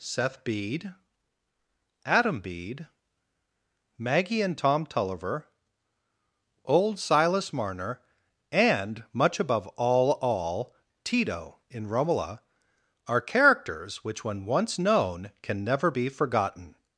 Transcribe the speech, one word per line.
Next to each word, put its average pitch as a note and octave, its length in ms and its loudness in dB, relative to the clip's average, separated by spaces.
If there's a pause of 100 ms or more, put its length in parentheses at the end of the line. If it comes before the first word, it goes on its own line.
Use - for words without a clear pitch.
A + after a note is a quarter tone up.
Seth - 400 -4
Bede, A#2+ 520 -4 (1080)
Adam E3 340 2
Bede, F#2+ 480 -10 (1120)
Maggie F3+ 420 0
and F3+ 160 -2
Tom D3 300 2
Tulliver, F#2+ 600 -4 (1200)
old F#3+ 320 2
Silas F3 560 2
Marner, G2+ 480 -6 (500)
and, A2+ 520 0 (100)
much D3 260 2
above A#2 280 0 (100)
all B2+ 360 4
all, G2 600 -2 (300)
Tito, F2+ 560 -2 (100)
in A2 160 -8
Romola, G#2+ 560 -2 (640)
are A#2+ 160 2
characters G2+ 800 2
which, G#2+ 220 -8
when G2+ 220 -4
once D#3 320 0
known, G#2 500 0 (140)
can G2+ 200 -4
never C#3 280 0
be B2+ 180 0
forgotten. A2 680 -2 (220)